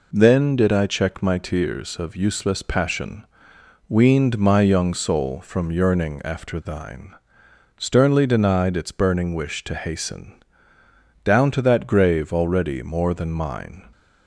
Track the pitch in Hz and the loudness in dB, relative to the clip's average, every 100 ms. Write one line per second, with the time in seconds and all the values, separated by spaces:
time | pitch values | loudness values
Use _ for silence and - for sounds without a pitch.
0 | _ 104 110 131 143 131 107 101 101 - | _ 4 6 6 2 2 2 2 0 0
1 | 95 - 98 90 - 90 82 58 - - | -2 0 -2 -2 -2 -2 -2 -4 -10 -10
2 | 82 87 101 - 101 95 - 98 85 - | -10 -4 -4 -2 -4 -4 -4 -4 -4 -6
3 | 53 101 - _ - - - _ _ 110 | -10 -12 -20 _ -20 -20 -20 _ _ 4
4 | 123 135 131 113 101 101 101 92 90 87 | 4 4 2 2 2 4 4 2 0 -2
5 | - 78 67 69 - 92 82 82 92 90 | -2 -2 -2 -8 -8 -6 -4 0 2 0
6 | 80 73 - 82 - 82 82 76 - 64 | -2 -8 -10 -10 -10 -10 -10 -12 -12 -16
7 | 80 - _ _ _ _ _ _ - 123 | -20 -20 _ _ _ _ _ _ 0 4
8 | 139 143 135 117 101 92 92 90 - - | 4 4 2 2 2 2 0 -2 -6 -2
9 | 95 90 87 82 73 - - 78 82 78 | 0 0 -2 -4 -6 -10 -8 -8 -8 -8
10 | - 50 - - _ _ _ _ _ _ | -10 -12 -16 -20 _ _ _ _ _ _
11 | _ _ - 107 139 131 127 120 - 101 | _ _ 2 4 4 2 2 2 2 4
12 | 90 82 78 85 85 90 80 65 78 82 | 4 2 -2 -2 0 0 -2 -6 -6 -2
13 | 87 87 82 80 76 57 50 92 - _ | -2 -2 -4 -4 -6 -8 -14 -18 -20 _
14 | _ _ | _ _